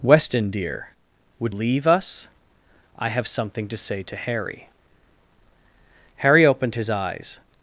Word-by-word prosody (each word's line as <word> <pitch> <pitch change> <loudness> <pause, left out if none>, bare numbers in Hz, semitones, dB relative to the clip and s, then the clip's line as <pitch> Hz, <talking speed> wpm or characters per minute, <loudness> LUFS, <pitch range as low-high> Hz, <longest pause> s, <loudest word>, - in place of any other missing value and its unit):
"Weston 125 -6 +5
dear, 95 -4 -6 0.5
would 115 -3 -4
leave 120 +8 -2
us? 175 +3 +2 0.7
I 115 - -2
have 120 0 -2
something 110 -2 -4
to 115 - -6
say 100 -2 -2
to - - -7
Harry." - - -6 1.5
Harry 150 +4 +7
opened 130 -4 +2
his 115 -2 -3
eyes. 100 -4 -4
115 Hz, 125 wpm, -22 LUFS, 105-140 Hz, 1.5 s, Harry